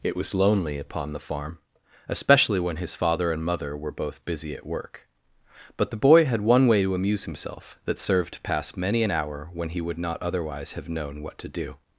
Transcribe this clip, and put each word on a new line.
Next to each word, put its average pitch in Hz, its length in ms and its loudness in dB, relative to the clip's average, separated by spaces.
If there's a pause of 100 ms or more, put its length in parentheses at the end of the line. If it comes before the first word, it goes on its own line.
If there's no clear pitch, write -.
It 87 120 0
was 90 180 2
lonely 95 460 4
upon 73 340 -6
the 73 60 -6
farm, 76 400 -6 (500)
especially 135 500 4
when 87 180 -2
his 85 180 -2
father 85 360 0
and 80 120 -2
mother 80 340 -2
were 76 140 -6
both 76 340 -6
busy 78 300 -4
at - 100 -16
work, - 420 -8 (680)
but 104 140 0
the 110 60 -6
boy 151 280 8
had 120 160 0
one 123 260 6
way 107 140 6
to 95 140 2
amuse 98 300 2
himself - 600 -6
that 87 140 0
served 92 340 2
to - 80 -14
pass 76 340 -2
many 104 280 0
an 104 100 2
hour 76 420 -4
when 82 160 -4
he 85 120 -4
would 82 160 -2
not 85 240 -4
otherwise 80 520 -4
have 76 140 -8
known 76 340 -6
what - 180 -10
to - 80 -10
do. 71 280 -6 (220)